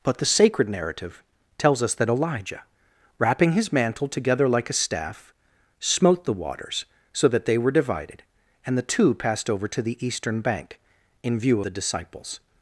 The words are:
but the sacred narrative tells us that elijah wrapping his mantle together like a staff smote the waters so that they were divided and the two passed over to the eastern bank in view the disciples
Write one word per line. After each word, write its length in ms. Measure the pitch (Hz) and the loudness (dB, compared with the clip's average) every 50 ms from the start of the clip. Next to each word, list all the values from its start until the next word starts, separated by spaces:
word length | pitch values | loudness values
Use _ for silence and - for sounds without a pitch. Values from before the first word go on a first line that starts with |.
| _ | _
but 140 | 131 123 | -2 -2
the 80 | - 147 | 0 -2
sacred 420 | - - - 208 226 - - 127 101 | 0 4 6 4 4 6 0 -2 0
narrative 540 | 101 90 80 82 78 - 90 87 - - _ _ _ _ _ _ _ | -2 -6 -6 -6 -8 -8 -10 -12 -12 -16 _ _ _ _ _ _ _
tells 260 | - - 147 143 120 123 | 0 2 2 2 2 0
us 100 | 107 - | -2 0
that 140 | - 120 110 | 0 0 0
elijah 520 | 117 131 151 170 147 113 95 - - - - _ _ _ _ _ _ _ _ _ _ _ | 2 0 0 -4 -4 -8 -8 -10 -14 -14 -16 _ _ _ _ _ _ _ _ _ _ _
wrapping 320 | - 113 127 - 175 170 165 | 0 0 4 4 2 2 4
his 180 | 214 220 - | 0 0 0
mantle 360 | 147 135 117 113 113 - 143 | 0 0 0 0 -2 -4 -6
together 420 | 139 - 139 123 131 127 123 143 131 | -4 -4 -2 0 0 2 4 4 2
like 200 | 117 120 - - | 2 0 0 -2
a 40 | - | -4
staff 600 | - - - 110 85 78 80 - - - - _ _ _ _ _ _ _ _ _ _ | -4 -2 -2 -4 -4 -6 -8 -10 -14 -20 -20 _ _ _ _ _ _ _ _ _ _
smote 460 | - - - - 190 180 180 180 - | -4 -2 2 4 6 4 4 4 0
the 80 | - 110 | -4 -4
waters 520 | 90 82 71 65 - - - - - - _ _ _ _ _ _ | -2 -4 -8 -8 -8 -10 -10 -10 -10 -10 _ _ _ _ _ _
so 140 | - - | 2 4
that 180 | 131 117 113 - | 4 4 4 2
they 120 | - 113 | 2 0
were 140 | 117 117 131 | 2 2 2
divided 520 | 135 160 139 127 95 78 73 - - - _ _ _ _ _ _ _ _ _ | 2 2 0 2 -4 -4 -6 -10 -16 -20 _ _ _ _ _ _ _ _ _
and 120 | - 127 | -2 -2
the 40 | 127 | -2
two 320 | 123 - - - 220 143 113 | -2 -2 2 4 4 4 4
passed 360 | - - 117 110 - - - | 2 -2 -2 -2 -2 -2 -2
over 180 | 110 95 101 | -2 -2 -2
to 140 | 104 - - | -4 -4 -4
the 220 | 110 113 117 _ 127 | -4 -4 -6 _ -6
eastern 360 | 123 - - - 120 110 113 | -6 -6 -4 -4 -4 -4 -2
bank 380 | 104 127 107 85 - _ - _ _ _ _ _ _ _ _ _ - | -2 -2 -4 -4 -8 _ -20 _ _ _ _ _ _ _ _ _ -4
in 160 | 123 120 113 | -4 -2 0
view 220 | 110 135 120 104 | 2 2 2 2
the 80 | 98 101 | 0 -4
disciples 680 | 90 98 - - - 85 85 _ - - - - - - _ _ _ _ | -6 -6 -6 -4 -6 -6 -8 _ -16 -16 -14 -14 -16 -16 _ _ _ _